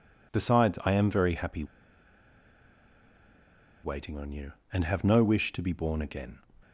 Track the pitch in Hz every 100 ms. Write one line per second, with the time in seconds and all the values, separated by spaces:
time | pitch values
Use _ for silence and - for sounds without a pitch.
0 | _ _ _ 107 - 120 113 - 95 101
1 | 104 98 90 82 - 82 73 _ _ _
2 | _ _ _ _ _ _ _ _ _ _
3 | _ _ _ _ _ _ _ _ - 71
4 | 76 73 73 71 69 - _ 92 82 95
5 | 98 113 110 107 - - 90 80 80 78
6 | 73 - 64 64 _ - -